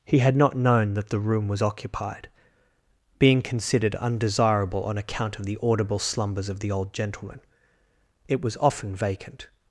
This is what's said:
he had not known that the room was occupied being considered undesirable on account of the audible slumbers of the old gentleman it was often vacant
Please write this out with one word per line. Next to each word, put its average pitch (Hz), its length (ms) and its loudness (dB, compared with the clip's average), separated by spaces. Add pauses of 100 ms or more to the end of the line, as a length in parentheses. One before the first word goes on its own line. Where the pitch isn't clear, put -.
he - 160 4
had 131 160 4
not 139 200 4
known 117 400 4
that 104 140 -4
the 110 100 0
room 107 280 0
was 101 140 -2
occupied - 640 -4 (920)
being 131 220 6
considered 110 540 0
undesirable 107 880 0
on 104 140 -4
account 104 400 -6
of 101 80 -8
the 104 160 -4
audible 104 380 0
slumbers 101 500 -4
of 95 100 -6
the 104 120 -4
old 98 200 -4
gentleman 101 500 -8 (840)
it 135 140 0
was 117 160 -4
often 110 380 0
vacant - 520 -6 (220)